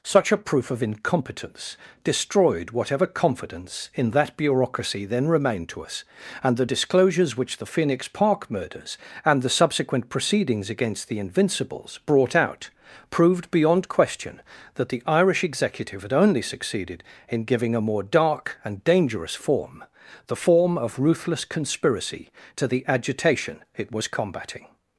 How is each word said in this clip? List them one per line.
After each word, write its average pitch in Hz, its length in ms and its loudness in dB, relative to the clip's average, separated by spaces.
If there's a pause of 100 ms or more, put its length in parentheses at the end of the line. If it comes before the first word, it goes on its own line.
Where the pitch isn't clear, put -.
Such - 280 4
a 208 60 4
proof - 340 -2
of 117 100 -4
incompetence - 960 -4 (260)
destroyed 131 680 0
whatever 120 340 0
confidence - 880 -4
in 120 180 0
that 143 240 0
bureaucracy 127 720 0
then 120 220 0
remained 131 420 0
to 80 140 -12
us, - 240 -12 (360)
and 123 160 2
the 127 80 2
disclosures 175 720 2
which 123 220 -4
the - 80 -12
Phoenix 143 420 -2
Park - 440 0
murders - 480 -10 (260)
and 143 160 4
the 123 80 0
subsequent 139 580 0
proceedings 123 600 0
against 110 380 -4
the 107 100 -6
Invincibles 104 880 -2
brought 135 300 4
out, - 340 0 (400)
proved 180 400 2
beyond 170 380 4
question - 560 0 (320)
that 131 140 -2
the 123 180 -4
Irish 170 360 2
Executive 131 600 -6
had 101 100 -6
only 160 300 4
succeeded - 600 -8 (240)
in 113 160 -4
giving 117 300 0
a 117 80 0
more 107 220 -2
dark 156 600 0
and 101 200 -8
dangerous 127 500 2
form, - 500 -4 (440)
the 123 80 -4
form 175 440 4
of 120 220 -4
ruthless 160 460 0
conspiracy, - 840 -4 (280)
to 143 100 0
the 127 180 -2
agitation 135 760 -2 (140)
it 107 160 -8
was 110 160 -4
combating. - 580 -8 (320)